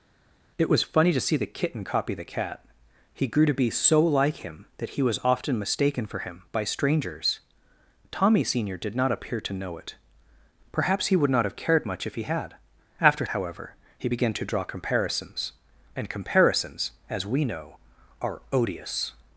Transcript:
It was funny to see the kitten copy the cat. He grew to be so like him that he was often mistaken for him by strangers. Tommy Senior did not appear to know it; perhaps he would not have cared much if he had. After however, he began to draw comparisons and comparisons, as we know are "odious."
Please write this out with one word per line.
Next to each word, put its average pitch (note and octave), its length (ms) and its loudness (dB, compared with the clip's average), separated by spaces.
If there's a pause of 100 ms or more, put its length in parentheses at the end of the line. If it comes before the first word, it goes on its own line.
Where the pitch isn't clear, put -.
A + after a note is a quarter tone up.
(560)
It D#3+ 140 0
was D3+ 140 4
funny E3 280 4
to C#3 80 2
see - 160 0
the B2 120 0
kitten - 340 -4
copy G#2 320 -2
the F#2 100 -8
cat. - 400 -6 (480)
He - 140 -2
grew D3+ 200 4
to D3 80 2
be B2 160 2
so - 300 4
like D3+ 380 2
him E2+ 280 -12 (120)
that A#2 120 -6
he - 120 -2
was A#2+ 220 2
often B2+ 340 2
mistaken A#2+ 480 0
for G2 140 -8
him F2 320 -10
by G#2+ 100 0
strangers. A#2 800 0 (720)
Tommy G3 320 4
Senior G2+ 320 -2
did G#2 180 -4
not C3 160 2
appear A2+ 300 -2
to G2 200 -6
know F2+ 180 -6
it; - 180 -14 (760)
perhaps F3 380 0
he G3 80 4
would C#3+ 160 4
not B2 120 2
have G2 120 -4
cared D#3+ 280 2
much F#2+ 220 -6
if G#2+ 80 -6
he A2+ 80 -4
had. D3 320 -4 (460)
After C#3+ 280 6
however, - 480 -6 (200)
he - 120 -4
began A#2+ 260 2
to G#2 140 -4
draw G2 180 -2
comparisons - 880 -4 (420)
and A2+ 140 -6
comparisons, - 840 0 (180)
as G2 160 -2
we C3+ 180 0
know D#2+ 320 -6 (460)
are G#2 180 -4 (100)
"odious." - 640 -2 (240)